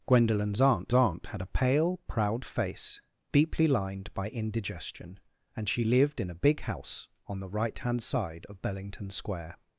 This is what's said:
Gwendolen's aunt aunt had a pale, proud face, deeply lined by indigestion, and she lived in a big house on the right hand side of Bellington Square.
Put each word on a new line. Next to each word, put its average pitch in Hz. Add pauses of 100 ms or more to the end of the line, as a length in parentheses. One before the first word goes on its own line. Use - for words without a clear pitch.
Gwendolen's 110
aunt 127
aunt 117
had 92
a 90
pale, 156 (100)
proud 110
face, - (300)
deeply 156
lined 98
by 98
indigestion, 107 (360)
and 107
she -
lived 127
in 92
a 85
big 143
house - (200)
on 98
the 95
right 107
hand 120
side 90
of 104
Bellington 98
Square. 85 (220)